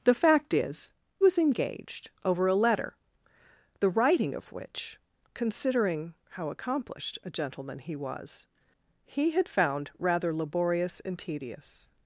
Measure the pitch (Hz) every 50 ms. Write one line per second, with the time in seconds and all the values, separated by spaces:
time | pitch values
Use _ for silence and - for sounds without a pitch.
0 | _ 247 247 - - 320 311 294 - _ 175 143 98 - 151 - - - _ _
1 | _ _ _ _ 392 381 370 349 330 302 254 - 143 - - - - - - -
2 | - - _ _ _ 185 180 175 185 185 190 202 220 233 220 - - - - _
3 | _ _ _ _ _ _ _ _ _ - - _ _ _ _ _ - 190 175 220
4 | 233 277 359 311 - 143 - - - - - 92 - - - - - - - _
5 | _ _ _ _ _ _ _ - 240 226 208 - - 262 254 247 214 190 165 151
6 | 160 170 165 _ _ _ - 190 165 147 - - - 247 254 294 - - - -
7 | - - - - _ 170 - - 151 131 - - 135 139 131 135 127 160 156 143
8 | 143 131 135 - - - - - - _ _ _ _ _ _ _ _ _ _ _
9 | _ _ - 285 294 330 311 349 370 - - 202 175 143 139 143 143 - - -
10 | 170 180 175 175 175 170 156 160 160 151 151 175 175 175 175 175 175 180 - -
11 | - 190 180 - - - 151 147 131 120 107 147 - - - - - _ _ _
12 | _